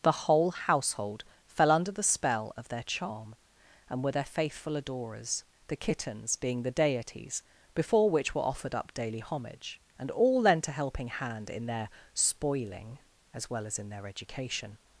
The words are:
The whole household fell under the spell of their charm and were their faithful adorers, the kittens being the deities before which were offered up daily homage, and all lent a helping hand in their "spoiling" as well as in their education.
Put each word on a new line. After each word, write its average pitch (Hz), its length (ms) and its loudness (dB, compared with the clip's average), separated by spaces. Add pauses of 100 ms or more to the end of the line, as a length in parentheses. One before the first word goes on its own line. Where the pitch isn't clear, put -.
The 165 80 8
whole 160 400 4
household 110 720 0 (220)
fell 156 240 4
under 170 220 6
the 202 120 -4
spell 110 540 2
of 120 120 -12
their 117 140 -6
charm 110 520 -8 (540)
and 127 140 -4
were 139 80 2
their 139 140 -2
faithful 156 500 -2
adorers, 117 680 -6 (240)
the 147 80 -2
kittens 113 640 -4
being 123 260 -2
the 127 80 0
deities 131 720 0 (320)
before 214 340 6
which 156 240 2
were 147 120 0
offered 123 300 -4
up - 180 -6
daily 113 260 -4
homage, - 600 -8 (200)
and 269 120 -6
all 254 300 6
lent 180 260 6
a 156 40 -6
helping 135 360 -4
hand 113 420 -6
in 117 180 -6
their 113 220 -4 (240)
"spoiling" 120 840 -2 (340)
as - 160 -10
well 110 180 -4
as 104 100 -6
in 104 120 -8
their 101 180 -10
education. 110 720 -8 (220)